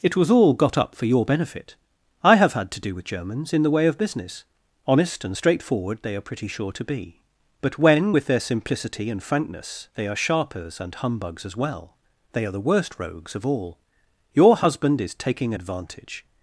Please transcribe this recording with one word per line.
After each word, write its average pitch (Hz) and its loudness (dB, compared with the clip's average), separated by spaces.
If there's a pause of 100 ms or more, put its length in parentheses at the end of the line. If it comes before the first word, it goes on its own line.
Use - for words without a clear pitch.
"It 180 0
was 175 4
all 220 8
got 135 2
up - -2
for - -6
your 117 4
benefit! - -4 (480)
I 202 8
have 190 4
had 95 -6
to - -10
do 98 -6
with 90 -10
Germans 101 -6
in 156 4
the 151 4
way 156 2
of 156 2
business, 120 -6 (440)
honest 151 2
and 98 -6
straightforward 113 0
they 107 -6
are 101 -6
pretty - -10
sure 98 -6
to 120 -10
be, 101 -10 (400)
but 170 -4
when 160 6
with 147 2
their 123 2
simplicity - -4
and 104 -6
frankness 87 -6
they 107 -6
are 101 -4
sharpers 139 -4
and 90 -8
humbugs 101 -6
as 92 -10
well, 110 -6 (360)
they 113 -2
are 101 -4
the 98 -6
worst 165 0
rogues 85 -10
of - -6
all. 104 -4 (560)
Your 202 8
husband 147 0
is 90 -6
taking 123 -4
advantage 92 -10 (160)